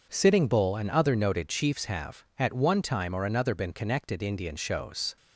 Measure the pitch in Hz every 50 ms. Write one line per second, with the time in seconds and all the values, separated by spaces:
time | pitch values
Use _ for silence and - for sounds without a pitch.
0 | _ _ - - - 196 202 202 151 107 123 110 98 92 98 - 104 101 - 156
1 | 156 143 127 107 104 101 92 87 80 - - - 151 147 139 - - - 98 82
2 | 71 - - - - _ _ - 131 113 - 127 131 165 196 202 - - 135 101
3 | 90 87 90 92 98 101 107 120 127 127 107 85 98 87 85 - 110 104 123 139
4 | _ - 98 87 101 101 101 90 92 82 73 - - - 95 76 65 - - -
5 | - - - _ _ _ _